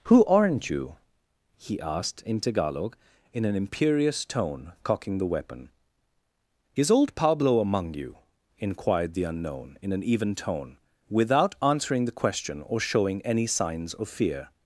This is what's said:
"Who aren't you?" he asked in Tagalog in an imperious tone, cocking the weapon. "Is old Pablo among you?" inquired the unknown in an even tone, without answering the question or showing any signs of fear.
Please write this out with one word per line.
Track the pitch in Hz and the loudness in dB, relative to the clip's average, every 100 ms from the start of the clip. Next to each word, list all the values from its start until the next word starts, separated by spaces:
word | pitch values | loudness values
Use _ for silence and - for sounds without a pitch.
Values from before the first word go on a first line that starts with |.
"Who | - 240 | 8 8
aren't | - 196 208 135 - | 8 6 4 0 -2
you?" | 69 65 - _ _ _ _ _ _ | -4 -4 -12 _ _ _ _ _ _
he | - 101 | -8 -6
asked | 80 78 - - | -4 -4 -6 -8
in | - 110 | -6 -2
Tagalog | 123 107 76 69 104 - _ _ _ | 0 0 0 -2 -8 -10 _ _ _
in | 120 | -2
an | 110 | 0
imperious | 101 98 - 156 147 147 139 | 0 -4 0 0 2 0 -2
tone, | - 127 85 69 73 - | -6 -4 -2 -6 -12 -10
cocking | - 107 - 98 | -2 -2 -2 -2
the | |
weapon. | 92 82 - 64 65 _ _ _ _ _ _ _ _ _ _ | -2 -2 -4 -16 -16 _ _ _ _ _ _ _ _ _ _
"Is | - 143 | -2 4
old | 240 285 | 4 4
Pablo | - 160 156 139 117 | 2 2 4 4 4
among | 101 98 85 | 2 0 -2
you?" | 73 64 - _ _ _ _ | -8 -10 -14 _ _ _ _
inquired | 101 92 - 90 87 | -6 -2 0 0 0
the | 90 | -2
unknown | 87 82 82 67 62 - | -4 -4 -6 -8 -12 -10
in | 98 | -4
an | 95 | -2
even | 95 117 107 | 0 0 0
tone, | 101 - 78 65 - _ _ _ | -2 -4 -4 -6 -16 _ _ _
without | 107 113 135 190 - | 0 4 4 2 0
answering | 139 147 - 131 | 0 0 0 -2
the | 120 | -2
question | - 110 - - 73 | 0 -2 -2 -8 -10
or | - 113 | -4 -4
showing | - 117 98 98 | 0 2 2 -2
any | - 113 113 | -2 -2 0
signs | - 82 82 82 | -2 -2 -4 -8
of | - 110 | -8 -10
fear. | - 98 69 67 _ | -2 -2 -2 -10 _